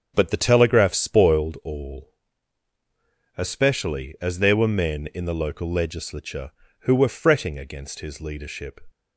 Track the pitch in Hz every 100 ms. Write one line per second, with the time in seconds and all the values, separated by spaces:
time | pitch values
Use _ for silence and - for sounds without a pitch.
0 | _ - 92 101 - 120 120 120 98 -
1 | - 110 90 78 78 - 80 73 69 65
2 | - _ _ _ _ _ _ _ _ _
3 | _ _ _ - 90 - 135 135 90 69
4 | 67 - 87 87 98 104 113 101 82 76
5 | 76 90 87 82 76 - 85 87 82 80
6 | - 76 - 73 65 _ _ _ - 131
7 | 131 - 165 151 87 71 67 73 69 -
8 | 78 69 78 73 69 - 69 - - _
9 | _